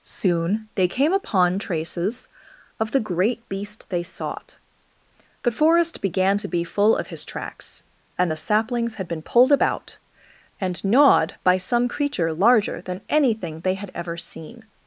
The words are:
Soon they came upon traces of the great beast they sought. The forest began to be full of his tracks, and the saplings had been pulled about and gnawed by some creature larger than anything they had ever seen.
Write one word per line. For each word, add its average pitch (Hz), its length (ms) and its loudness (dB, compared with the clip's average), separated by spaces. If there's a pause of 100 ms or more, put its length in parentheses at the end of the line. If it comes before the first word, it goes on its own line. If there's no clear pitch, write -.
Soon 175 720 0
they 185 120 2
came 285 260 0
upon 185 460 0
traces 175 680 -4 (520)
of 220 120 -2
the 269 80 2
great 208 500 0
beast 196 400 -8
they 175 140 -2
sought. - 560 -6 (840)
The 240 80 2
forest 330 500 2
began 190 360 0
to - 100 -4
be 170 160 -2
full 208 320 2
of - 120 -4
his - 180 -8
tracks, - 580 -8 (340)
and 175 140 2
the 160 60 0
saplings 220 600 0
had 175 120 -4
been 160 140 -4
pulled 247 300 4
about 151 460 0 (600)
and 180 240 -2
gnawed 196 600 4
by 185 140 4
some 240 300 0
creature 214 460 -2
larger 208 480 2
than 185 280 -6
anything 220 520 0
they 185 140 0
had 196 180 -8
ever 170 240 -6
seen. - 500 -8 (180)